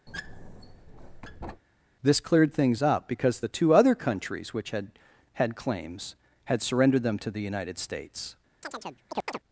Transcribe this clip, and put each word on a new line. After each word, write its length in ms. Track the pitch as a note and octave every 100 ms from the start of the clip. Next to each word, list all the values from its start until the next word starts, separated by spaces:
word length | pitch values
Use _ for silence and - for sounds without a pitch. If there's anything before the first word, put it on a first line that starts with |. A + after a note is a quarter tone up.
| - - - - - - - - - - - - - - - - _ _ _ _
This 200 | C3 D3
cleared 320 | - E3 D#3
things 280 | - C3+ A2+
up, 260 | D3 G#2 -
because 340 | C#3 C3 -
the 100 | A2+
two 240 | - E3
other 220 | D#3+ C4
countries 580 | B3 - F#2+ - E2+ F2
which 180 | A2+ -
had 180 | G#2+ G2 _ _ _ _
had 200 | - A#2+
claims, 600 | A2+ - G2 D#2+ F#2 - - _ _
had 180 | - A#2+
surrendered 400 | - B2+ C3 C3
them 160 | A#2 G#2+
to 100 | A2+
the 120 | G#2
United 360 | G#2 G2+ F2 F2+
States. 600 | - D#2+ C#2+ - - - _ _ D4+ B3+ F3 C3+ _ - - A3 _